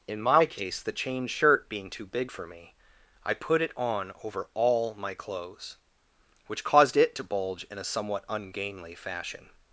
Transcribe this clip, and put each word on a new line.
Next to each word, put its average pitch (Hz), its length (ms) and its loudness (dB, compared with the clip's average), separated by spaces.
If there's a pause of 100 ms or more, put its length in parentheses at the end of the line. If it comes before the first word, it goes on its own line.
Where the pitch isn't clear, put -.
In 107 140 -6
my 143 240 6
case, - 360 -8
the 110 100 -4
chain 127 360 -4
shirt 147 420 4
being 98 200 -8
too - 160 -12
big 127 260 -4
for 87 180 -12
me, 85 280 -18 (480)
I 107 100 0
put 160 280 2
it 160 160 -2
on 104 460 -2
over 101 300 -6
all 117 420 2
my 98 180 -8
clothes, 92 640 -10 (720)
which - 160 -8
caused 147 340 6
it 156 180 6
to 131 80 -8
bulge 95 420 -4
in 104 120 -12
a 95 80 -8
somewhat 104 440 -4
ungainly 98 640 -8
fashion. - 540 -10 (240)